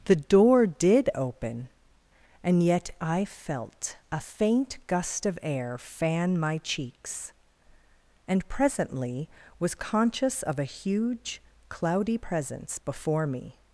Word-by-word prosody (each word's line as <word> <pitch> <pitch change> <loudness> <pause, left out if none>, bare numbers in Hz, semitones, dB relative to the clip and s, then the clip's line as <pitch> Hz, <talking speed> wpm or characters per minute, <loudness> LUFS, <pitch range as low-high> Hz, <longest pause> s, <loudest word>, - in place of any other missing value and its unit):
The 195 -4 +8
door 210 - +8
did 190 - +5
open, 125 -1 -5 0.7
and 175 -1 +5
yet 175 0 +3
I 165 +3 0
felt 200 - -7
a - - -2
faint 235 +5 0
gust 180 +3 -1
of 190 -4 -2
air 125 -5 -4
fan 170 +6 -1
my 155 0 0
cheeks, 155 -5 -6 0.9
and 185 -2 +1
presently 155 - -1 0.3
was 175 0 0
conscious 235 +4 +1
of 155 - -3
a 145 - 0
huge, 220 - -3 0.3
cloudy 200 +7 0
presence 165 - -5
before 155 +2 -2
me. 125 -2 -7
175 Hz, 120 wpm, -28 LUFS, 150-210 Hz, 0.9 s, The